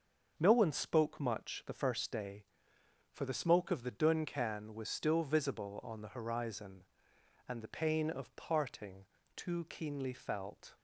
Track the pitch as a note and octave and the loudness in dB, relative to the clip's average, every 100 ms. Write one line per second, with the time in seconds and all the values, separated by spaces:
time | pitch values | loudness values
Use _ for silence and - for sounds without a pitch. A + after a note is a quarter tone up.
0 | _ _ _ _ E3 A#3+ F3 - - D#3+ | _ _ _ _ 6 8 6 4 4 4
1 | D3+ - C3+ A2+ - - - - C3+ A#2+ | 4 0 0 0 -4 -8 -8 -2 0 0
2 | - A#2 G2+ G#2 - _ _ _ _ _ | -4 -4 -4 -8 -16 _ _ _ _ _
3 | _ - C3+ B2+ E3+ F3+ F3 D3 A#2+ G#2+ | _ -6 -4 -2 4 4 4 -4 -4 2
4 | D#3 D#3+ D3+ C#3+ A#2 G#2+ G#2+ G#2+ G#2+ - | 4 4 0 -2 -2 -2 -6 -8 -6 -2
5 | D#3 D#3+ D3 D3+ C#3 A2 G2+ G#2 B2 A2 | 2 2 2 2 2 -4 -6 -6 -8 -8
6 | G#2 B2 A2+ A#2 A#2 G#2 G2 F#2+ F2 _ | -8 -6 -2 -2 -2 -6 -12 -14 -20 _
7 | _ _ _ _ - A#2+ A2 - D#3+ D#3+ | _ _ _ _ -8 -8 -8 -2 0 2
8 | D#3 C#3 - - - D#3 C3 - G2+ F#2+ | 0 -2 -8 -14 0 0 0 -6 -10 -12
9 | G2 _ _ - - F3 E3 - D#3 C#3+ | -18 _ _ -10 -4 -4 -4 -6 -4 -2
10 | C3 B2 - G#2 G2 - - - | -4 -4 -4 -4 -4 -10 -20 -20